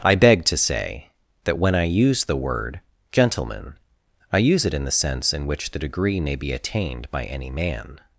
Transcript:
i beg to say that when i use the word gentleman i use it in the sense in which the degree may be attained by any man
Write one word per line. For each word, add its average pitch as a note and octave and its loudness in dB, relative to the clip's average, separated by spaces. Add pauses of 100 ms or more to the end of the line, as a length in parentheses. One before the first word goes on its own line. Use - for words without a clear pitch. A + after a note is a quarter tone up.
i G2 6
beg G2+ 6
to E2 0
say - -4 (320)
that D2+ -2
when F#2 4
i F2 4
use A2+ 2
the D2 -2
word B1+ -6 (300)
gentleman G#2 0 (560)
i F#2 2
use D3+ 4
it - 0
in C#2 -2
the C2 -4
sense C2 0
in D2 -4
which - -4
the - -8
degree F2+ -2
may C#2+ -2
be C#2 -4
attained B1+ -6
by C2+ -4
any C2 -10
man E2 -6 (180)